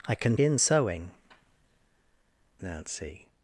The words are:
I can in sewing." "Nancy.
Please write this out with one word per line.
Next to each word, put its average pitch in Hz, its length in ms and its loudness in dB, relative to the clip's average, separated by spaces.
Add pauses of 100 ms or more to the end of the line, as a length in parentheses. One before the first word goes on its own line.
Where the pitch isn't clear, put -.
I 117 80 0
can 117 240 2
in 147 180 4
sewing." 92 540 2 (1500)
"Nancy. 78 640 -10 (160)